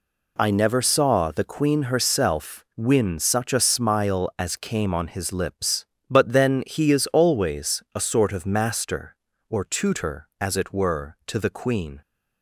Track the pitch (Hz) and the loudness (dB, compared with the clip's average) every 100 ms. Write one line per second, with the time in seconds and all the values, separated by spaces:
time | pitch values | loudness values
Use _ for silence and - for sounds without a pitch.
0 | _ _ _ - 107 101 107 123 - - | _ _ _ -2 2 4 4 2 0 2
1 | 139 107 80 80 101 - 147 151 127 127 | 4 4 2 -2 -4 -2 0 0 0 0
2 | - - 113 80 - - _ - 113 139 | 0 2 2 0 -6 -18 _ -4 2 4
3 | 104 80 - 123 120 127 - - 117 107 | 2 0 0 -2 0 0 0 0 0 2
4 | 104 92 90 - 90 - - 110 104 85 | 2 0 -2 -4 -6 -6 -6 -2 0 -2
5 | 82 98 85 92 82 _ - - - _ | -4 -6 -6 -4 -4 _ -4 -4 -8 _
6 | _ 127 123 127 135 135 - - 151 143 | _ 2 4 4 4 0 -4 -2 2 2
7 | - 156 170 127 87 73 - - _ 101 | 2 4 4 2 -2 -4 -6 -6 _ -6
8 | - 117 101 95 92 104 113 107 - 87 | -2 2 2 0 -2 0 0 -4 -6 -8
9 | - _ _ _ _ 110 92 - 202 - | -8 _ _ _ _ -4 -4 -2 -2 0
10 | 80 71 - _ 98 95 90 98 92 78 | -4 -8 -16 _ -4 -2 -2 -2 0 -2
11 | 71 - - 110 95 - 123 113 78 69 | -6 -14 -8 -4 -4 -4 -4 -4 -6 -12
12 | _ _ _ _ | _ _ _ _